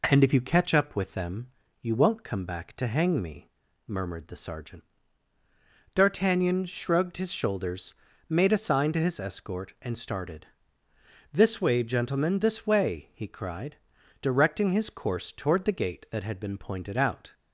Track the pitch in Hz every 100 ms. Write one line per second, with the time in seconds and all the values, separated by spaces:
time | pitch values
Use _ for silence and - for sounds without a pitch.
0 | - 139 135 135 127 175 - 156 - 104
1 | 95 - 87 98 127 _ _ _ 117 113
2 | 170 226 - 101 92 85 - - 120 123
3 | 180 151 85 73 _ _ _ _ - 98
4 | 92 85 76 - - 80 76 85 _ _
5 | _ _ _ _ _ _ _ _ _ -
6 | 196 - 196 180 180 185 185 - - 170
7 | 185 180 180 - 107 98 90 92 - _
8 | _ _ _ 160 190 208 - 139 151 160
9 | 170 - 98 - - 92 95 _ 120 117
10 | - 98 87 80 - _ _ _ _ _
11 | _ - _ 147 220 - 185 123 113 123
12 | 120 135 156 190 220 220 - 214 143 82
13 | - _ 101 - 95 85 139 - _ _
14 | _ _ 139 127 156 - 202 190 220 -
15 | 110 90 - - 143 185 190 190 95 87
16 | - 110 101 98 101 98 - 95 87 107
17 | 135 - - _ _